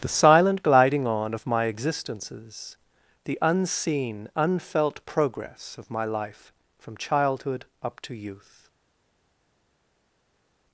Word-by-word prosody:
The - - -5
silent 180 +5 +6
gliding 135 -1 +5
on 110 -1 -2
of 110 - -8
my 115 -2 0
existences 110 -3 -7 0.5
the - - -5
unseen, 155 - -1
unfelt 155 -2 -1
progress 150 -8 -4
of - - -17
my 110 0 -3
life 105 -1 -8 0.3
from 110 - -16
childhood 135 0 -2 0.2
up 120 - -8
to 125 - -10
youth! 100 -2 -15
130 Hz, 105 wpm, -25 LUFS, 110-155 Hz, 0.5 s, silent